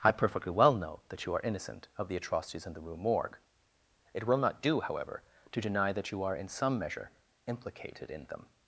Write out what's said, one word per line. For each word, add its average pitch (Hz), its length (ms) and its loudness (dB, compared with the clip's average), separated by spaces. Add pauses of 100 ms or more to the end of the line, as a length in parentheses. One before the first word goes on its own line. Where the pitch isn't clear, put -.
I 110 80 10
perfectly 101 400 0
well 120 220 8
know 82 360 -4
that - 160 -10
you 87 100 0
are 80 60 2
innocent 101 560 -6
of 101 100 -2
the 92 100 -2
atrocities - 500 -2
in 87 60 -8
the 80 80 -10
Rue 82 160 -8
Morgue. 98 400 0 (760)
It 107 140 -4
will 123 100 6
not 131 260 2
do, 147 180 4
however, - 420 -6 (280)
to 120 100 0
deny 101 320 2
that 98 180 -4
you 98 120 -4
are 95 120 0
in 95 120 -6
some 131 320 0
measure - 320 -6 (360)
implicated - 640 -10
in 73 180 -10
them. - 180 -12 (220)